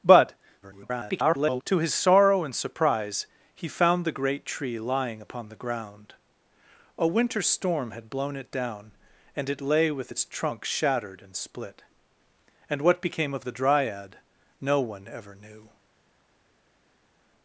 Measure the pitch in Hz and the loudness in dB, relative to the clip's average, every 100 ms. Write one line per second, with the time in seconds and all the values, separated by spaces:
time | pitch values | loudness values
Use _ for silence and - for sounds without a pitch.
0 | 180 180 - - _ _ 98 95 101 123 | 10 10 10 -4 _ _ -20 -18 -8 -8
1 | 107 - 139 147 147 127 - 185 156 - | -6 0 0 2 0 -2 0 0 0 2
2 | 185 190 196 196 151 120 127 - 156 113 | 6 6 6 2 -2 -6 -8 0 2 2
3 | 104 101 - _ _ - 156 - 175 180 | -4 -8 -10 _ _ -10 -10 2 4 4
4 | 165 135 135 139 - - 135 113 113 135 | -2 -2 -4 -4 -8 -6 -6 -4 -2 -2
5 | 127 110 104 123 107 107 123 120 107 104 | -4 -8 -12 -12 -12 -10 -6 -6 -8 -16
6 | 107 - _ _ _ _ _ - _ - | -20 -20 _ _ _ _ _ -20 _ 0
7 | 165 196 240 - - - 185 160 120 113 | 0 2 0 -2 -2 -2 -2 -2 -4 -10
8 | 113 135 143 139 127 135 123 104 107 - | -8 -6 -4 -6 -8 -6 -6 -8 -14 -20
9 | _ _ _ - 135 139 139 151 160 143 | _ _ _ -8 -6 -4 0 2 2 0
10 | 120 - - - 156 113 - - 147 131 | -6 -8 -8 -4 -4 -4 -8 0 2 0
11 | 104 92 95 92 - - 104 - _ _ | -4 -14 -14 -12 -10 -10 -12 -14 _ _
12 | _ _ _ _ _ _ _ 143 156 175 | _ _ _ _ _ _ _ 0 2 2
13 | 175 - 147 139 127 113 131 147 127 101 | -2 -2 -4 -4 -6 -2 2 2 2 -6
14 | 98 - _ _ _ _ 135 143 120 98 | -12 -20 _ _ _ _ 0 0 0 -8
15 | 98 123 101 98 104 107 110 _ _ _ | -12 -14 -14 -20 -20 -20 -20 _ _ _
16 | _ _ _ _ _ _ _ _ _ _ | _ _ _ _ _ _ _ _ _ _
17 | _ _ _ _ | _ _ _ _